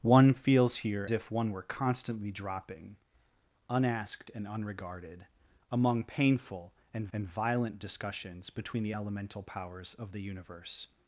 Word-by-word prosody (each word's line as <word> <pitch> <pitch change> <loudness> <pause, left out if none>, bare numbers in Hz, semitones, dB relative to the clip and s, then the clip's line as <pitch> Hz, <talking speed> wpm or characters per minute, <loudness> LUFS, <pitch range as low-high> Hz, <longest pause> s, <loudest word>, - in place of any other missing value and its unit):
One 130 +2 +11
feels 125 -2 +6
here 100 -2 -2
if 115 -1 -1
one 115 -1 +1
were 95 -2 -6
constantly 120 -1 -2
dropping, 95 0 -8 0.7
unasked 120 -4 0
and 105 -3 -7
unregarded, 95 -4 -8 0.5
among 120 -1 +4
painful 120 - +1 0.2
and 110 -2 -4
and 105 -2 -4
violent 115 +3 0
discussions 95 -2 -5
between 115 0 -4
the 105 0 -2
elemental 100 -1 -6
powers 90 -1 -9
of 115 -5 -10
the 105 +1 -8
Universe. 90 -6 -7
105 Hz, 130 wpm, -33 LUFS, 95-120 Hz, 0.7 s, One